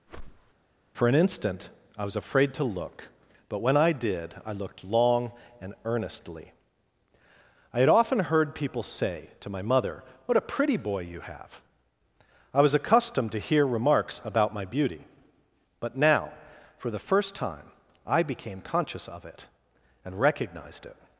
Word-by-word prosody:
For 120 - +3
an 145 +7 +6
instant 105 - -1 0.3
I 105 - -3
was 100 - -8
afraid 135 -1 +2
to 145 - -2
look, 100 -8 -7 0.4
but - - -4
when 135 +4 +2
I 160 +3 +6
did, 95 - -4
I 110 - -5
looked 100 -1 -10
long 120 +4 +2 0.3
and 95 +2 -12
earnestly. 115 0 -6 1.2
I 120 - 0
had 130 - +7
often 230 0 +5
heard 160 -3 +2
people 130 -6 -4
say - - -5
to - - -11
my 95 -1 -6
mother: 125 +7 0 0.2
"What 240 -2 +3
a - - -4
pretty 280 -5 +1
boy 100 - -4
you 85 -1 -11
have!" - - -15 0.9
I 140 - +7
was 145 0 +5
accustomed 150 - +3
to 110 -2 -5
hear 150 -2 +5
remarks 125 +4 +1
about 110 -1 +1
my 100 -2 -5
beauty; 130 +7 -2 0.7
but 120 +2 -7
now, 150 +1 +5 0.5
for 120 - -5
the 105 -2 -8
first 195 0 +2
time, 95 - -7 0.3
I 165 - +3
became 115 - -9
conscious - - -2
of - - -14
it - - -17 0.5
and 95 +1 -11
recognized 120 - -1
it. - - -16
120 Hz, 155 wpm, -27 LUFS, 105-150 Hz, 1.2 s, had